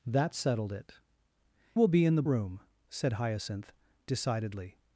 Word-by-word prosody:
That 140 +6 +1
settled 115 -7 -1
it. 100 - -11 0.8
"Will 230 0 +6
be 170 -3 +6
in 160 0 +5
the 150 - +3
Room," 105 -9 -1 0.3
said 135 -6 -1
Hyacinth 105 -3 -5 0.3
decidedly. 110 -7 -3
120 Hz, 135 wpm, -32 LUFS, 105-145 Hz, 0.8 s, Will